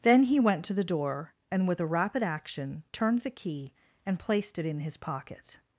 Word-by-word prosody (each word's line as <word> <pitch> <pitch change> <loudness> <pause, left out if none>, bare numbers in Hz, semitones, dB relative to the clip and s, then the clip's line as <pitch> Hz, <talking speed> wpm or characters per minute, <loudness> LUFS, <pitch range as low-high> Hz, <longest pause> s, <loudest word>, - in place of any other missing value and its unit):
Then 245 +3 +10
he 275 +2 +5
went 200 -9 +4
to 205 - -3
the 200 0 +2
door 145 -4 -2 0.2
and, 185 0 +2
with 180 -1 +1
a 170 - +1
rapid 175 +9 +1
action, 155 -4 -4
turned 230 +2 +2
the 270 - -4
key 150 - -8 0.3
and 190 -2 0
placed 210 -2 -1
it 165 - -2
in 155 -2 -3
his 150 -1 -7
pocket. 135 +1 -9
180 Hz, 210 wpm, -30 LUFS, 155-215 Hz, 0.3 s, Then